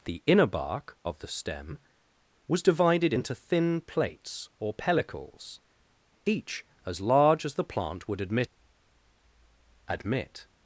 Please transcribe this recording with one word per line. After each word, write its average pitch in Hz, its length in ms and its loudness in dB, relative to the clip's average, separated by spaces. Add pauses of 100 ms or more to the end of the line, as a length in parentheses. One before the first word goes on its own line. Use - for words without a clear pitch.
The 82 200 -6
inner 180 220 6
bark 85 580 -6
of 87 140 -4
the - 80 -12
stem 73 500 -8 (720)
was 175 160 0
divided 170 500 4
into 127 220 0
thin 170 460 0
plates - 680 -6 (100)
or 107 140 -4
pellicles, - 840 -4 (680)
each - 400 -4 (200)
as 92 160 -6
large 147 440 4
as 143 80 -6
the - 100 -2
plant 87 440 -6
would 101 140 -4
admit 110 280 -2 (1400)
admit. 98 600 -6 (180)